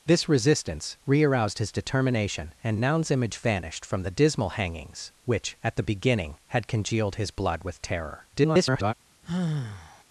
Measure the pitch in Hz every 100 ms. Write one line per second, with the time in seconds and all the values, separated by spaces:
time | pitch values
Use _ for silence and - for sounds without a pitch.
0 | - 170 - 143 123 156 - 76 - -
1 | - 143 147 131 104 - 107 - - 135
2 | 131 120 101 - 80 - 113 107 127 160
3 | 160 139 117 - 120 98 80 - - 101
4 | 92 92 151 143 95 - 92 82 - -
5 | - _ - 110 - - 117 - 98 101
6 | 131 117 78 73 _ 123 - 113 98 110
7 | 104 - 101 - 95 82 90 - - 87
8 | 78 73 - - 151 165 151 127 101 -
9 | _ _ - 175 170 151 113 98 80 -
10 | _